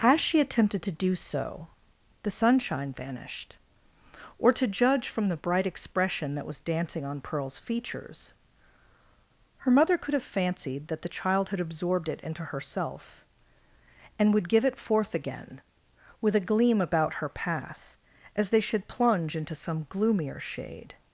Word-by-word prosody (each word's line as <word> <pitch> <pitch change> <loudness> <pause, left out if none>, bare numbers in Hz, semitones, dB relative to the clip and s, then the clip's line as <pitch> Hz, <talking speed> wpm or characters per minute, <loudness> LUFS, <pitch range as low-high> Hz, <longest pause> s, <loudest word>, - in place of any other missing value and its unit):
As 265 +7 +8
she 325 -1 +5
attempted 220 - +3
to 195 - -3
do 185 +2 0
so, - - -6 0.6
the 210 - -1
sunshine 225 - +3
vanished; 130 -1 -10 0.8
or, 245 - +7
to 255 +1 +1
judge 245 +5 +3
from 220 -3 -1
the 175 -3 0
bright 180 +5 +1
expression 180 -5 -1
that 145 -1 -5
was 150 - -8
dancing 165 -2 -3
on 140 0 -6
Pearl's 135 -1 -5
features, 235 +1 -6 1.2
her 265 - -1
mother 315 +7 +6
could 290 - -2
have 275 - 0
fancied 180 - -3
that 160 -1 -5
the 175 - -6
child 190 +1 +1
had 200 -1 -3
absorbed 175 0 -1
it - - -4
into 160 +1 -6
herself, 140 -2 -6 0.9
and 210 0 +5
would 210 -5 +1
give 225 +5 +5
it 265 -1 +2
forth 215 -2 +1
again, - - -6 0.6
with 215 -1 +3
a 205 -4 +3
gleam 225 0 +4
about 160 -3 +2
her - - -3
path, - - -6 0.4
as 210 -1 +1
they 220 -1 +6
should 210 -1 -1
plunge 200 -11 +2
into 160 0 -4
some 160 0 -4
gloomier 195 -7 0
shade. - - -9
190 Hz, 155 wpm, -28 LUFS, 160-225 Hz, 1.2 s, As